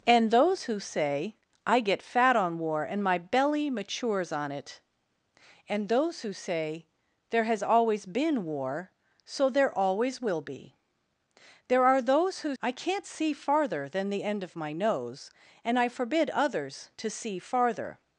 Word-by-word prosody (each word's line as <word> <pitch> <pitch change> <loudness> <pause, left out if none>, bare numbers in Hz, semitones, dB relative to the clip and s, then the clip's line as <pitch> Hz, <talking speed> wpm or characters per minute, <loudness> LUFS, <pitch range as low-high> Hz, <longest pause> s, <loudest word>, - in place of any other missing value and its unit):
"And 235 -2 +7
those 310 +11 +5
who 225 -4 -3
say, 150 +3 -3 0.3
'I 235 +4 +5
get 195 -7 0
fat 250 +1 +4
on 180 -6 +1
war, 155 -2 -2
and 200 +5 -4
my 185 -2 +2
belly 280 +11 +1
matures 200 -5 -3
on 145 -2 -3
it!'" 140 -1 -11 0.9
"And 205 0 -2
those 290 +9 +1
who 220 - -6
say, 165 -4 -5 0.5
'There 230 0 +3
has 225 -2 0
always 220 -1 +3
been 250 - -1
war, 150 +3 -5 0.3
so 270 -2 +1
there 270 -3 +2
always 225 +7 0
will 185 -10 -1
be!'" 140 -3 -14 0.9
"There 255 0 +5
are 265 +1 +6
those 310 +9 +2
who 295 -3 -3
'I 245 +3 -1
can't 375 +7 -4
see 315 -4 -2
farther 280 - 0
than 195 +5 -3
the 200 - -3
end 210 -1 -3
of 175 -1 -11
my 155 -2 -6
nose, 155 - -3 0.3
and 235 +2 +2
I 245 0 +4
forbid 260 +5 0
others 150 - -2
to 220 - -5
see 210 -3 -6
farther!'" 245 +8 -1
220 Hz, 165 wpm, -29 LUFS, 180-260 Hz, 0.9 s, And